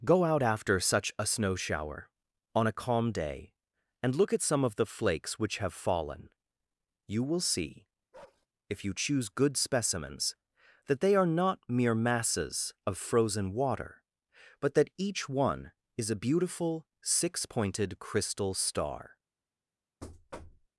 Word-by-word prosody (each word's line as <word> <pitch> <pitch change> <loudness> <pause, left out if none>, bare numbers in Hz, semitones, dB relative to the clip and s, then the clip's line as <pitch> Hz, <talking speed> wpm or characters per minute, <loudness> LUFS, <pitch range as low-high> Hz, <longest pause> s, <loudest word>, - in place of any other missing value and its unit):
Go 175 +2 +6
out 155 -3 +3
after 110 -4 +2
such 90 - +3
a 105 - -1
snow 100 -5 +2
shower, 75 -5 -5 0.5
on 110 +1 +4
a 110 - +1
calm 115 -1 0
day, 75 -9 -6 0.5
and 125 +1 0
look 205 +8 +3
at 225 - +2
some 145 -3 +3
of 120 -4 0
the - - +1
flakes - - -2
which - - -2
have - - -6
fallen; - - -3 0.8
you 110 +4 -2
will 165 +7 -1
see, 80 - 0 0.8
if - - -6
you 100 -1 -4
choose 130 -8 -1
good 135 -1 +3
specimens, 80 - +1 0.5
that 140 -3 0
they 200 +1 +6
are 190 -1 +6
not 180 +3 +2
mere 120 -2 +2
masses 115 0 +1
of - - -3
frozen 110 -5 +1
water, 125 -1 -3 0.6
but 140 - 0
that 150 - +5
each 195 +1 -3
one 130 - -1 0.2
is 115 -2 -2
a 110 -3 -3
beautiful 165 +3 -1 0.2
six 170 0 +2
pointed 100 -4 -3
crystal 95 -2 -2
star. - - -2
120 Hz, 140 wpm, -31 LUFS, 100-150 Hz, 0.8 s, Go